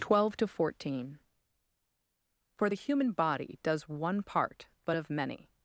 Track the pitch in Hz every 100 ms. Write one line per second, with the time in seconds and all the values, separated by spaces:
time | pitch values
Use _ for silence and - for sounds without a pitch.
0 | - 208 214 - 208 - 156 - 147 135
1 | 127 147 _ _ _ _ _ _ _ _
2 | _ _ _ _ _ - 208 196 - 285
3 | 262 190 160 139 - - 160 156 - 147
4 | 165 202 196 175 127 - - _ - 165
5 | 151 151 135 117 - _